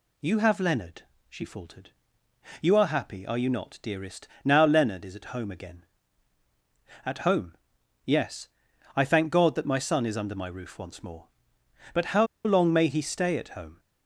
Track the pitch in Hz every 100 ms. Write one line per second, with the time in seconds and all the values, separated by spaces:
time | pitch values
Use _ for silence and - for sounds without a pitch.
0 | _ _ 147 214 220 202 185 139 85 -
1 | _ _ _ - - 104 85 - - _
2 | _ _ _ _ - - 160 208 180 147
3 | - 95 95 120 127 120 - - 113 95
4 | 95 - - - 135 147 156 156 131 90
5 | 95 98 - 123 107 90 87 87 _ _
6 | _ _ _ _ _ _ _ _ _ -
7 | - 135 170 190 87 _ _ _ _ _
8 | - 147 - - - _ _ _ _ -
9 | 139 160 160 175 170 143 143 135 - 151
10 | 117 107 104 98 92 92 90 - 87 -
11 | 92 82 _ _ _ _ _ _ - 175
12 | 175 202 220 _ 220 190 175 165 160 151
13 | - - 180 147 110 104 80 82 _ _